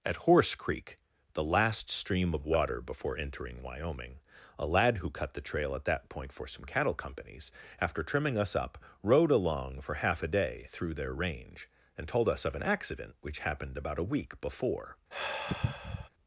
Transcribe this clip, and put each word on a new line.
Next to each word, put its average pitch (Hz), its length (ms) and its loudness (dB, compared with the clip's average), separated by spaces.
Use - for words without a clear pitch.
At - 120 0
Horse 165 400 6
Creek, - 400 -6
the 78 100 0
last 104 480 2
stream 90 420 2
of 69 100 -2
water 73 380 2
before 64 380 -6
entering 65 420 -8
Wyoming, 64 560 -8
a - 80 -2
lad 101 340 4
who 82 120 -4
cut - 220 -6
the 73 80 -6
trail 71 340 -2
at 64 100 -6
that - 240 0
point 69 220 -8
for - 160 -8
some - 160 -10
cattle 127 320 0
companies, - 560 -8
after 82 240 -2
trimming 143 340 0
us 101 160 2
up, 64 260 -2
rode 143 300 8
along 69 480 2
for 76 140 -4
half 92 280 0
a 82 60 -2
day 73 400 0
through 82 260 -4
their 67 180 -4
range, 67 560 -6
and 73 100 -8
told 113 220 4
us 76 160 0
of 78 100 -2
an 76 80 -4
accident 160 600 -2
which - 180 -8
happened 69 360 -4
about 71 220 -4
a 90 100 -2
week - 300 -4
before. - 600 -4